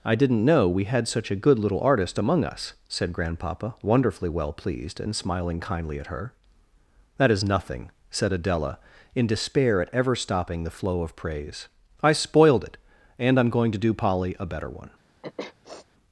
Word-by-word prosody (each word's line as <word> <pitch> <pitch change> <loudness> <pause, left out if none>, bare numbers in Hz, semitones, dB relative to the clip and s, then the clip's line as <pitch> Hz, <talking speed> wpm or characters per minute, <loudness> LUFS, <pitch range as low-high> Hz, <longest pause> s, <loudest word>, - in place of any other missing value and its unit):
"I 115 - +2
didn't 125 -4 +3
know 160 - +6
we 95 +3 0
had 120 0 0
such 115 -2 -2
a 100 - -1
good 125 +6 +4
little 105 -3 0
artist - - +2
among - - +2
us," - - -7
said 85 - -3
Grandpapa, 90 +6 -6
wonderfully 110 -4 +2
well 75 -3 -4
pleased - - -8
and 105 - -5
smiling 85 -4 -3
kindly 80 -4 -6
at 70 - -12
her. - - -9 0.8
"That 135 - +5
is 105 -2 +2
nothing," 95 -11 -3 0.2
said 100 - -1
Adela, 85 -6 -2 0.3
in 125 -3 +1
despair 110 -2 +2
at - - -7
ever 130 0 +2
stopping 90 -5 -3
the 80 - -6
flow 90 -3 -4
of 80 0 -9
praise. 75 -3 -9 0.3
"I 150 +1 +6
spoiled 155 0 +6
it, - - -15 0.4
and 130 +2 +3
I'm 120 -2 +5
going 115 -1 +2
to 105 +1 -3
do 110 - +3
Polly 95 -3 -1
a - - -6
better - - -8
one." - - -16
100 Hz, 180 wpm, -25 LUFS, 85-120 Hz, 0.8 s, know